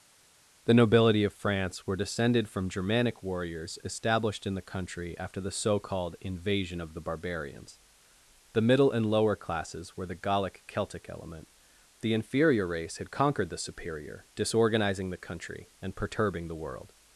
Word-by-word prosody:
The 115 - +7
nobility 115 -2 +8
of 100 - +1
France 95 -4 -2
were 95 - 0
descended 115 +3 +2
from 100 -3 -4
Germanic 110 +4 0
warriors 85 -3 -6
established 110 -2 0
in 100 - -2
the 95 - -5
country 90 -3 -8
after 95 +1 -8
the 100 - -5
so 105 -1 +1
called 90 -5 -5
invasion 95 -1 -3
of 80 -1 -10
the 85 - -10
barbarians. 80 -3 -7 0.7
The 110 - +3
middle 130 +4 +7
and 115 -2 +1
lower 110 -1 +4
classes - - -7
were 95 - -6
the 90 0 -9
Gallic 100 +1 -2
Celtic - - -5
element. 80 -1 -14 0.5
The 110 0 +1
inferior 110 - +4
race 85 -1 -5
had - - -10
conquered 135 - +1
the 90 - -9
superior, 75 -2 -9
disorganizing 105 -4 +2
the 90 - -7
country - - -11
and 95 +1 -8
perturbing 105 -5 -2
the 85 - -8
world. 80 - -11
100 Hz, 155 wpm, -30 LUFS, 90-110 Hz, 0.7 s, nobility